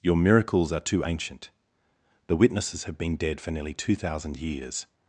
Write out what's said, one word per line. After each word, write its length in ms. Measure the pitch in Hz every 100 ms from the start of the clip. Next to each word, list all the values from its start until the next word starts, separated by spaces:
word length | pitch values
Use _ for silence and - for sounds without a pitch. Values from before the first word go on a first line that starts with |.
Your 140 | 87 85
miracles 560 | 90 113 104 95 80
are 60 | 82
too 240 | - 95
ancient. 460 | 69 82 - 67 - _ _ _ _ _ _ _ -
The 100 | 85
witnesses 480 | 117 101 - -
have 120 | - 78
been 200 | 85 80
dead 240 | 80 76
for 120 | -
nearly 220 | 78 76
two 240 | 73 -
thousand 420 | 101 87 78 78 67
years. 500 | 80 69 65 - - _